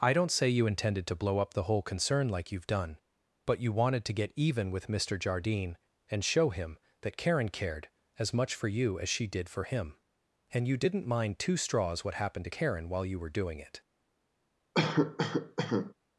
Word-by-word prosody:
I 125 +1 +8
don't 175 +1 +4
say 130 - +5
you 120 -1 +5
intended 100 -2 +1
to - - -1
blow 100 +2 +1
up 100 0 +1
the 105 - 0
whole 105 -2 +2
concern 130 +10 +2
like 90 -5 -3
you've 95 -4 -6
done; 90 -8 -2 0.5
but - - +2
you 120 -2 0
wanted 120 +2 +3
to 110 - -2
get 105 -2 -1
even 135 -11 +1
with 95 +2 -5
Mister 105 -1 +1
Jardine 95 -1 -1 0.3
and 100 -3 -1
show 160 - +6
him 80 - -7 0.2
that - - -5
Karen 165 -10 +3
cared 80 -3 -5 0.3
as 110 -3 -1
much 125 +2 +2
for 115 - -2
you 110 -1 +1
as 90 - -3
she 115 +3 +1
did 95 -3 -4
for 95 +2 -5
him, 95 - -4 0.5
and 120 0 0
you 135 - +3
didn't 190 +8 +1
mind 115 -4 0
two 180 - +1
straws 85 - +1
what - - -4
happened - - -3
to - - -6
Karen 85 +1 -2
while 95 0 -1
you 95 -1 -4
were 80 -2 -8
doing 85 -3 -3
it." 70 - -14
105 Hz, 195 wpm, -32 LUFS, 90-120 Hz, 0.5 s, I